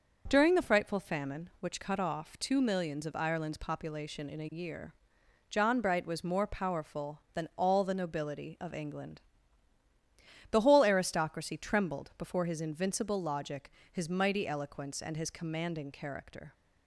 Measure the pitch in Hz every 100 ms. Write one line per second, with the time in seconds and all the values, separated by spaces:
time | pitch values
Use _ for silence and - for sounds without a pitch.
0 | _ _ - 277 320 359 - 208 208 202
1 | - 156 139 143 175 - 180 - - 190
2 | 180 151 - - - 269 247 185 165 143
3 | 156 - 160 165 156 156 - 160 160 151
4 | 147 - 143 151 156 160 175 147 - _
5 | _ _ _ _ _ 214 214 247 202 180
6 | 170 165 175 180 208 - 185 170 151 151
7 | 147 147 _ - - - 185 196 190 190
8 | 180 160 151 147 147 160 170 156 147 143
9 | 139 151 _ _ _ _ _ _ _ _
10 | _ _ - - - 220 240 285 208 190
11 | 180 175 156 - - 156 - 208 180 143
12 | 143 - 170 180 170 156 160 151 196 -
13 | 214 202 165 143 135 139 - - - -
14 | 160 185 196 202 - 147 143 - 143 -
15 | - 156 165 - 165 160 170 160 143 -
16 | 147 139 - - 151 _ _ _